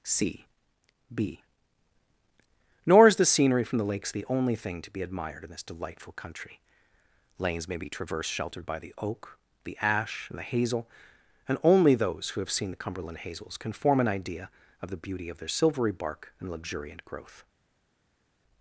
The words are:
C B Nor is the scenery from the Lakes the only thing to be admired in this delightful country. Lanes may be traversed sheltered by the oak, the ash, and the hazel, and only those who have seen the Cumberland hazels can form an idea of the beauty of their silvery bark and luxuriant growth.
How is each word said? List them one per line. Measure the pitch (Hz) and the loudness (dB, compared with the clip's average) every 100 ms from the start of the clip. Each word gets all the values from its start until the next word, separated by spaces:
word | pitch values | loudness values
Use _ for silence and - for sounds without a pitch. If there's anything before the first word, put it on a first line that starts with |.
C | - - 95 - _ _ _ _ _ _ _ | -2 -2 -2 -4 _ _ _ _ _ _ _
B | 117 101 - _ _ _ _ _ _ _ _ _ _ _ _ _ _ | -4 -4 -6 _ _ _ _ _ _ _ _ _ _ _ _ _ _
Nor | - 190 | 8 10
is | 226 196 | 10 8
the | |
scenery | 180 - 135 127 | 4 6 6 4
from | 113 120 | 2 0
the | |
Lakes | 101 101 - | 0 -4 -4
the | 104 | -8
only | - 131 127 | -2 0 0
thing | 113 101 85 | 0 -4 -8
to | - | -10
be | 98 | -8
admired | 90 92 80 78 | -6 -6 -6 -10
in | 80 | -14
this | 80 | -14
delightful | - 82 82 - - | -12 -8 -10 -10 -16
country. | - 87 - - - _ _ _ _ _ _ _ - | -14 -12 -12 -16 -20 _ _ _ _ _ _ _ -4
Lanes | 92 85 82 | -2 -2 -6
may | 87 | -6
be | 73 | -8
traversed | - 90 80 - | -8 -6 -4 -4
sheltered | - 87 92 | -6 -6 -8
by | 82 80 | -8 -8
the | - - | -10 -6
oak, | 104 - - - _ _ | -6 -6 -12 -20 _ _
the | - - | -14 -2
ash, | 107 107 113 - - | 0 0 -2 -10 -10
and | 85 | -12
the | |
hazel, | - 120 120 117 117 - - _ _ _ - | -2 0 0 -2 -6 -20 -20 _ _ _ -4
and | 135 | 2
only | 160 190 160 | 6 8 8
those | 123 101 80 - | 6 2 -2 -6
who | - | -6
have | 95 | -4
seen | - 101 | -4 -4
the | 87 | -6
Cumberland | - 92 82 82 | -8 -6 -8 -10
hazels | 90 82 - - | -10 -12 -12 -10
can | 110 | -10
form | 104 143 135 | 0 2 4
an | 120 | 4
idea | 98 92 82 98 _ _ _ | 0 -4 -8 -10 _ _ _
of | 92 | -10
the | 92 | -8
beauty | 98 92 85 | -8 -8 -8
of | 82 | -8
their | 80 | -8
silvery | - 160 143 113 | 2 2 4 0
bark | 95 78 76 - _ | 0 -6 -6 -16 _
and | 92 | -8
luxuriant | 82 82 76 73 80 | -8 -6 -8 -8 -14
growth. | - 73 - - _ _ _ _ _ _ _ _ _ _ _ _ | -12 -12 -12 -20 _ _ _ _ _ _ _ _ _ _ _ _